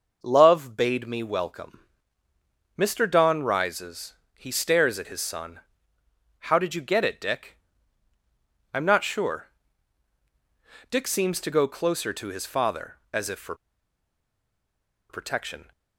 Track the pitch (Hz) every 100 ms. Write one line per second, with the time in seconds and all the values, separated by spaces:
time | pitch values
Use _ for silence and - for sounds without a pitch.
0 | _ _ 117 135 160 170 135 110 123 123
1 | 117 117 113 98 87 - 85 - _ _
2 | _ _ _ _ _ _ _ - 202 -
3 | 220 170 160 156 131 98 92 85 90 82
4 | - _ _ _ 131 - - 170 143 95
5 | 87 90 - 85 82 85 _ _ _ _
6 | _ _ _ _ - 165 180 170 131 208
7 | 147 - 92 120 - _ _ _ _ _
8 | _ _ _ _ _ _ _ 135 165 202
9 | - - 165 78 - _ _ _ _ _
10 | _ _ _ _ _ _ _ - - 254
11 | 262 - 185 175 - 151 139 - 170 170
12 | 110 - 104 92 - 135 117 82 - -
13 | _ 110 98 95 - 85 _ _ _ _
14 | _ _ _ _ _ _ _ _ _ _
15 | _ - - 127 - 73 76 _ _